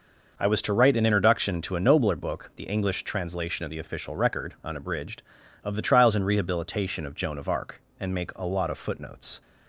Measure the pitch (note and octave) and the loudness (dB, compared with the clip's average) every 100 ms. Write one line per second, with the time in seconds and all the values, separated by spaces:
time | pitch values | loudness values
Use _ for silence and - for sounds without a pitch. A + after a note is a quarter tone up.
0 | _ _ _ _ G2+ G#2+ - G#2 C3 B2 | _ _ _ _ 0 2 2 4 4 6
1 | A2 G#2+ G2+ A2+ - F2 - F2+ G2+ D3+ | 4 4 4 4 0 -2 -2 0 4 4
2 | A2+ D#2+ D#2+ D#2+ - - - G#2+ G2+ F#2 | 4 0 -4 -6 -10 -14 -4 0 0 -2
3 | - G2+ F2 F2 E2+ - D#2 D#2 D2+ D#2 | -4 -4 -4 -4 -4 -4 -6 -6 -6 -8
4 | - D#2 A#2+ D#2+ C#2 - - D2+ F2+ D#2+ | -6 0 0 0 -8 -10 -8 -8 -6 -6
5 | D#2+ - _ - - - G#2 G#2 - B2+ | -6 -12 _ -20 -20 -10 -4 -2 4 6
6 | B2 G#2 G2 G#2 F2+ F2 E2+ G#2+ F#2+ - | 6 4 2 0 0 -2 -2 -2 -4 -4
7 | D2 - E2+ D2 D#2+ D#2 - - _ _ | -6 -4 -4 -4 -2 -4 -4 -16 _ _
8 | F#2+ F#2 F2 - F2+ F#2+ E2 D2+ - D2 | -4 -2 -4 -6 -4 -2 -2 -4 -6 -6
9 | C#2 - - - _ _ | -10 -4 -2 -2 _ _